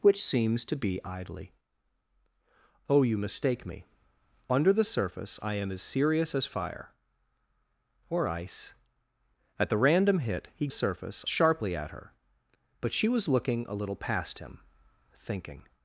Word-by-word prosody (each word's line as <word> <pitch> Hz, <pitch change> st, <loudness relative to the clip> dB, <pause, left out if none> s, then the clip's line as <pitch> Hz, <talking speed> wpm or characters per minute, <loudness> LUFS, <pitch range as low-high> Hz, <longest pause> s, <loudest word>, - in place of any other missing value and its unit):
"Which 200 Hz, 0 st, +7 dB
seems 115 Hz, -2 st, +2 dB
to 155 Hz, -, -2 dB
be 100 Hz, -9 st, -2 dB
idly." 90 Hz, -1 st, -10 dB, 1.4 s
"Oh, 140 Hz, 0 st, +7 dB
you 115 Hz, -4 st, +1 dB
mistake 120 Hz, +5 st, 0 dB
me. -, -, -11 dB, 0.6 s
Under 145 Hz, +9 st, +6 dB
the 220 Hz, +1 st, +3 dB
surface 100 Hz, -, -2 dB
I 105 Hz, 0 st, -3 dB
am 100 Hz, -1 st, -3 dB
as 95 Hz, 0 st, -3 dB
serious 155 Hz, +3 st, +2 dB
as 135 Hz, -2 st, +1 dB
fire." -, -, -7 dB, 1.1 s
"Or -, -, +1 dB
ice." 85 Hz, +2 st, -4 dB, 0.8 s
At -, -, +3 dB
the 105 Hz, -, +1 dB
random 180 Hz, -, +5 dB
hit 115 Hz, -7 st, -4 dB
he 145 Hz, -, -2 dB
surface -, -, -2 dB
sharply 160 Hz, -, +3 dB
at 75 Hz, -1 st, -6 dB
her, -, -, -15 dB, 0.7 s
but -, -, -2 dB
she 220 Hz, -, +3 dB
was 235 Hz, -5 st, +1 dB
looking 125 Hz, -3 st, +1 dB
a 105 Hz, -, -7 dB
little 100 Hz, -1 st, -4 dB
past -, -, -3 dB
him, -, -, -13 dB, 0.5 s
thinking. 80 Hz, -8 st, -9 dB
120 Hz, 145 wpm, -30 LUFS, 100-155 Hz, 1.4 s, Which